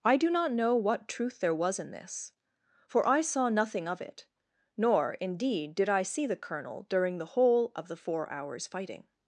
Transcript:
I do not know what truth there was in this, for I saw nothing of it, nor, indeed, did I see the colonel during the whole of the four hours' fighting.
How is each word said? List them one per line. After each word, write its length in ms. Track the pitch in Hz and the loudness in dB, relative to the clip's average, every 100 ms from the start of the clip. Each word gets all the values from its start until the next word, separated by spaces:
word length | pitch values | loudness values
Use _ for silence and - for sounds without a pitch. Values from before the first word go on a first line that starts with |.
I 140 | 220 262 | 6 4
do 140 | 330 | 4
not 200 | 339 339 | 2 0
know 240 | 233 233 | 0 2
what 320 | 247 202 233 - | 2 2 -2 -6
truth 320 | - 240 - | -6 -6 -2
there 140 | 175 | -2
was 240 | 160 180 196 | 0 0 -2
in 140 | 151 | -8
this, 400 | - 180 - - _ _ _ _ _ _ | -12 -12 -14 -14 _ _ _ _ _ _
for 200 | 240 - | 0 4
I 140 | 285 | 2
saw 280 | 311 277 247 | 2 0 2
nothing 380 | 214 220 196 165 | 2 0 -2 -4
of 140 | 180 | -6
it, 240 | - - _ _ _ _ _ | -8 -14 _ _ _ _ _
nor, 380 | - 226 190 135 | -2 2 4 2
indeed, 600 | - 185 175 269 185 151 | -4 -6 -2 0 0 -2
did 140 | 165 196 | 0 2
I 120 | 196 | 2
see 240 | 190 - | 0 -4
the 160 | 285 185 | -2 -4
colonel 460 | - 156 131 117 196 | -6 -8 -8 -10 -2
during 300 | 190 185 180 | 0 0 -2
the 180 | 165 - | -4 4
whole 340 | 254 240 233 | 4 4 2
of 120 | - 170 | -4 -8
the 100 | |
four 360 | 170 - 160 151 | -8 -4 -4 -4
hours' 360 | 143 143 139 - | -6 -8 -10 -8
fighting. 420 | 185 190 - - _ | -8 -10 -12 -18 _